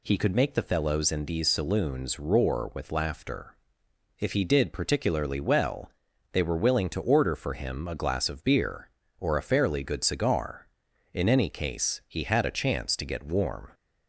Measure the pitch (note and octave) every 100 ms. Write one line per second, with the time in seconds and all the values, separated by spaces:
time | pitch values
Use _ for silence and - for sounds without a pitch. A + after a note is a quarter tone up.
0 | - G2 G#2 G2+ D3 - - F2 D2+ D2+
1 | D2+ D#2 D2+ E2 D#2 - D2+ G#2 D#2+ C2
2 | C2 - D2 A2 F#2+ A#1+ A1 C#2 - D#2
3 | D#2+ D2 - G1+ - _ _ _ _ _
4 | _ _ A2+ G2+ F2+ C#3 F#2 - E2 C#3+
5 | G2+ D#2 C#2+ C#2 E2 D3 C#2+ - - _
6 | _ _ _ F#2 E2+ E2 A2+ B2+ F2+ F2+
7 | - D3 C#3 - - C2 C2+ C2 E2+ D#2+
8 | D2 C2 - C#2+ - C#3 A#1 G1+ - _
9 | _ _ F2 D2+ - C3+ A#2 D2 C2+ C#2
10 | - D2 A#2 F2+ G#1+ - - _ _ _
11 | _ F#2 F#2 C3 F2 - C#2+ A1+ - -
12 | _ D#2+ D2 A2+ C2+ - C3+ D2 G#1+ -
13 | C2+ B1+ C#2+ F2+ E2 G#1 G#1+ - _ _